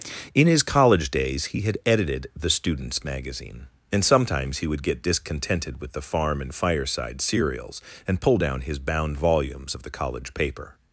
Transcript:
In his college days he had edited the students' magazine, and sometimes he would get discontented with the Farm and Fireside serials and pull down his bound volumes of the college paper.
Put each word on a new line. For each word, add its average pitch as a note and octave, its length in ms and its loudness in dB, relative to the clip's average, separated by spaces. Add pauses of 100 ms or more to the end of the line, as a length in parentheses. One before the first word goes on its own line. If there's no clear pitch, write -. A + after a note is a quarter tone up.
(320)
In D3 140 8
his D#3+ 160 6
college A2 480 6
days C2+ 340 -2
he - 160 -4
had G#2 240 -2
edited D2 500 2
the F2 140 -4
students' C2 540 -2
magazine, B1+ 640 -8 (240)
and G2 120 2
sometimes D2 540 2
he E2+ 100 -4
would D2 160 -2
get D2 180 -2
discontented D#2 800 -2
with C2+ 140 -10
the C#2+ 80 -6
Farm D2+ 400 -2
and C2 120 -8
Fireside C2 680 -2
serials B1+ 600 -2 (260)
and F#2 140 0
pull B2+ 160 6
down C#2+ 260 0
his D2 160 -4
bound D#2 380 -2
volumes C#2 600 0
of - 80 -10
the - 80 -12
college B1+ 440 -8
paper. C#2+ 440 -6 (140)